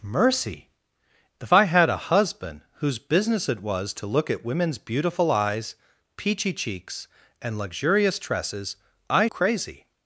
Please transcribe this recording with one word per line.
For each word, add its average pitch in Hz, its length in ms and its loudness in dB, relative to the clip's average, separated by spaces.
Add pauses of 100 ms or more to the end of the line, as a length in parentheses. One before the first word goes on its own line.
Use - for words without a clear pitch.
"Mercy! 120 680 0 (680)
If - 140 2
I 208 120 8
had 170 220 6
a 104 220 -2
husband 120 520 0 (160)
whose 143 200 -2
business 214 500 0
it 110 140 -2
was 101 320 -4
to - 140 -8
look 135 240 0
at 101 120 -2
women's 147 360 -2
beautiful 165 520 0
eyes, 104 440 0 (420)
peachy 202 360 -2
cheeks, - 540 -8 (320)
and 113 160 -6
luxurious 160 640 0
tresses, 101 600 -6 (340)
I 180 160 4
crazy! 196 600 -2 (200)